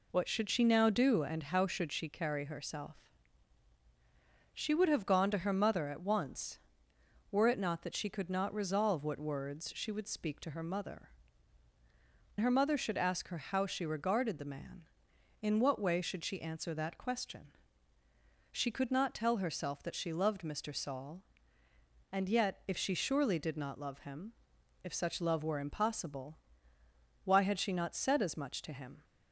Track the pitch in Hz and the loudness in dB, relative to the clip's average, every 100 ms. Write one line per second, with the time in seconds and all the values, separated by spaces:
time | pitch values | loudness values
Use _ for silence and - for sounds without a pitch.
0 | _ 185 175 - 214 - 233 226 220 214 | _ 0 0 -2 0 4 6 8 6 6
1 | 262 208 143 160 139 185 190 - 165 - | 4 4 2 -4 0 0 0 0 -4 -4
2 | 156 - 156 147 143 143 - 151 147 - | -8 -4 -2 -2 -4 -8 -8 -8 -10 -14
3 | _ _ _ _ _ _ _ _ - _ | _ _ _ _ _ _ _ _ -20 _
4 | _ _ _ _ _ - - 302 359 285 | _ _ _ _ _ -8 0 4 6 4
5 | 190 185 196 202 196 190 208 190 147 143 | 4 4 4 2 0 2 4 2 -2 -4
6 | 185 214 139 - - - _ _ _ _ | 0 0 -2 -6 -10 -12 _ _ _ _
7 | _ - _ 196 226 240 185 170 - - | _ -20 _ 4 4 4 0 -2 -4 -4
8 | 202 - 175 185 196 214 190 196 220 160 | -4 -4 -2 0 0 -2 0 2 4 2
9 | 151 143 151 143 139 147 - - - 208 | 0 -2 -2 -2 -4 -6 -8 -6 -4 -4
10 | 202 - 160 147 165 151 165 196 190 78 | -6 -4 -4 -4 -8 -6 -4 -4 -6 -12
11 | - - - _ _ - _ _ _ _ | -16 -20 -20 _ _ -20 _ _ _ _
12 | _ _ - - 240 247 277 294 - 196 | _ _ -12 0 4 4 4 2 0 0
13 | 180 180 - 170 - 196 196 - 165 156 | 0 0 -4 -8 -2 -2 0 -2 -4 -2
14 | 185 220 240 156 143 139 131 123 - _ | 0 2 0 -2 -6 -8 -10 -14 -18 _
15 | _ _ _ _ 214 214 262 - 196 175 | _ _ _ _ 2 4 4 4 2 2
16 | 175 175 - 196 165 160 - 156 160 - | 0 -6 -6 -6 -6 -6 -4 -2 -4 -4
17 | - 247 - - 147 - _ _ _ _ | -4 -4 -6 -12 -16 -20 _ _ _ _
18 | _ _ _ _ _ - 247 - 254 262 | _ _ _ _ _ -4 -2 0 0 2
19 | 269 - 226 233 180 - 143 143 - - | 0 0 0 2 -2 -2 -4 -4 -6 -6
20 | 175 160 202 196 160 147 - 143 - 131 | -4 2 0 0 -6 -6 -6 -6 -6 -6
21 | 135 175 _ _ _ _ _ - _ - | -8 -14 _ _ _ _ _ -20 _ -20
22 | _ 196 190 233 202 - - 180 - 180 | _ -2 2 4 2 0 -4 -2 0 -2
23 | - 277 277 165 160 151 143 135 143 131 | 2 2 4 2 0 -2 -4 -4 -8 -6
24 | 143 139 208 - _ _ _ _ 175 - | -10 -8 -10 -14 _ _ _ _ -8 -4
25 | 170 - 165 160 156 147 143 - 220 220 | -2 0 0 2 0 -2 -4 0 0 0
26 | 156 139 131 156 _ - - _ - _ | -8 -8 -10 -14 _ -20 -20 _ -20 _
27 | _ _ - 190 190 196 - 180 170 - | _ _ 4 6 6 0 0 0 -2 -2
28 | - 285 180 - 139 - - 131 131 143 | 2 2 2 -2 -6 -8 -8 -10 -12 -16
29 | _ _ _ | _ _ _